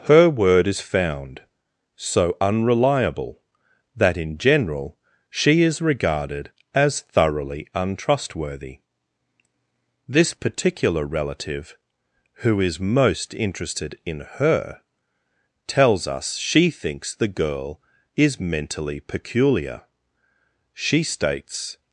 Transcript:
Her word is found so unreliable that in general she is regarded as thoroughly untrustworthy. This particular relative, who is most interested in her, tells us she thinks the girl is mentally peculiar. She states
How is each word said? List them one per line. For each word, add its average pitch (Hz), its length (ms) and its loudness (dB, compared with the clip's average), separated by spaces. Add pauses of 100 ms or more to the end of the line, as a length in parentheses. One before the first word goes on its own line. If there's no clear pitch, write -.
Her 165 260 8
word 92 360 4
is 98 140 -4
found 73 600 -4 (540)
so - 460 0
unreliable 110 1000 0 (560)
that 92 200 2
in 80 220 -6
general 87 580 0 (320)
she 160 340 2
is 165 200 0
regarded 76 680 -2 (220)
as 143 280 2
thoroughly 73 760 0
untrustworthy. 80 1040 -4 (1300)
This 147 280 2
particular 87 680 -2
relative, 73 720 -6 (680)
who 107 180 2
is 85 180 0
most 104 560 0
interested 90 680 -6
in 78 160 -8 (160)
her, 139 420 -2 (880)
tells 113 400 2
us 67 300 -8
she 165 340 2
thinks - 460 -8
the 113 120 -2
girl 73 520 -4 (340)
is 143 240 2
mentally 76 600 -4
peculiar. 92 800 -2 (960)
She - 280 0
states - 760 -6 (140)